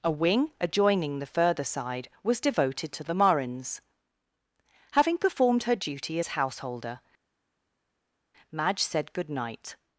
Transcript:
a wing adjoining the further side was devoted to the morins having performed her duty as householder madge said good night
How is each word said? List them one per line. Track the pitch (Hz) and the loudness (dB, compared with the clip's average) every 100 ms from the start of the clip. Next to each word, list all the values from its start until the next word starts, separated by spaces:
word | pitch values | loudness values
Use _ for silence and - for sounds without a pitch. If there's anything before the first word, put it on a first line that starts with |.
a | 170 | -2
wing | 151 170 220 302 _ | 2 2 4 0 _
adjoining | 175 202 202 196 151 143 | -2 2 4 4 0 -4
the | 139 | -4
further | - 170 170 | 2 2 2
side | 139 147 123 127 131 _ | -4 -4 -4 -6 -8 _
was | 208 240 | -2 0
devoted | 285 233 135 135 156 | 0 2 0 -2 -10
to | - | -8
the | 147 | -4
morins | 180 196 156 123 127 131 - _ _ _ _ _ _ _ _ _ _ _ | 4 6 4 0 -8 -10 -12 _ _ _ _ _ _ _ _ _ _ _
having | 285 311 339 | 2 2 2
performed | 381 - 247 240 | -2 2 2 4
her | 240 | 0
duty | 233 - 139 - 160 | -2 -4 -8 -6 -4
as | 165 156 | -4 -2
householder | 135 - 131 120 117 123 _ _ _ _ _ _ _ _ _ _ _ _ _ _ _ | -2 -4 -8 -8 -10 -12 _ _ _ _ _ _ _ _ _ _ _ _ _ _ _
madge | 156 160 196 | -2 -2 0
said | - 156 147 | 0 0 -2
good | - 156 | -6 -4
night | 139 117 113 - - _ | -4 -4 -8 -16 -18 _